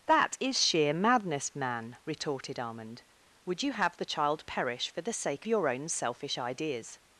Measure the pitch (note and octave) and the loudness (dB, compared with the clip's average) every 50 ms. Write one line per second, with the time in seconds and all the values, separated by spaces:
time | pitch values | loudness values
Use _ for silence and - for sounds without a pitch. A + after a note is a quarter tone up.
0 | _ - D#4 D4+ - - - - - C4+ B3+ - - - - E3 D3+ D3 D3 E3+ | _ 6 6 6 6 4 0 -2 -2 0 2 2 2 4 4 4 4 4 4 4
1 | G3 A#3 B3+ B3 G3+ F3+ D3 C#3 - - - D3 C3+ B2+ A#2+ A#2 A2+ A#2 A#2+ - | 4 6 4 4 4 0 -2 -2 -4 -6 -4 -4 -4 -2 -2 -4 -6 -10 -14 -12
2 | _ D#3 D3+ - - D#3+ C#3 C3 - - C3+ C3 A#2+ A#2 A2+ A2+ A2 A2 A#2 - | _ -8 -6 -4 -4 -4 -4 -4 -6 -8 -6 -6 -6 -6 -6 -10 -12 -12 -14 -16
3 | - _ _ _ _ _ _ _ _ F3+ F3+ E3+ B3+ C#4+ B3 G#3+ F#3+ F3 - - | -18 _ _ _ _ _ _ _ _ -4 -2 0 -2 -2 2 2 2 0 2 -2
4 | E3+ - - E3 D3 C#3+ D3+ D#3 - - - G#3 D#3+ B2 A#2+ B2 - - - F3 | -6 -4 0 2 2 2 2 0 -4 -6 -2 0 0 0 0 -2 -6 -6 -6 -6
5 | E3+ A#3 A3+ - - E3 C#3+ C#3 - A3 A3+ G#3+ F3 C#3 B2 B2+ D3 E3 - - | -6 -4 -6 -2 -2 -2 -4 -2 -2 0 0 2 2 2 0 0 -2 -4 -4 -2
6 | C#3+ A#2 B2 - - C3+ - - B2+ A#2+ C3 - D#3 D#3 C3+ A2+ A2+ - - - | -2 -2 -2 -4 -6 -6 -4 -4 -4 -4 -4 -4 -2 -4 -4 -4 -8 -12 -18 -20
7 | _ _ _ | _ _ _